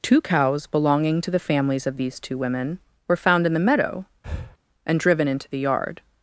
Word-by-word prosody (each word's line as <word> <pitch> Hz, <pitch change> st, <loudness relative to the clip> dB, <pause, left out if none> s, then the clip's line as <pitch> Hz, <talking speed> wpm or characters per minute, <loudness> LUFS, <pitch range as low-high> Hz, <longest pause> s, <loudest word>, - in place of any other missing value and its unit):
Two 265 Hz, +4 st, +5 dB
cows 145 Hz, -, +1 dB
belonging 150 Hz, +2 st, +1 dB
to 175 Hz, +2 st, -4 dB
the 180 Hz, -1 st, 0 dB
families 135 Hz, -4 st, -1 dB
of 135 Hz, 0 st, -4 dB
these 130 Hz, 0 st, -5 dB
two 130 Hz, -, -7 dB
women 130 Hz, +6 st, -4 dB, 0.3 s
were 175 Hz, -, +3 dB
found 175 Hz, -1 st, +3 dB
in 165 Hz, -, +1 dB
the 160 Hz, -, +1 dB
meadow, 245 Hz, -, +1 dB, 0.8 s
and 160 Hz, 0 st, +1 dB
driven 160 Hz, -3 st, +3 dB
into 135 Hz, 0 st, -4 dB
the 140 Hz, -, -5 dB
yard. 135 Hz, -1 st, -2 dB
155 Hz, 195 wpm, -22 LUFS, 135-175 Hz, 0.8 s, Two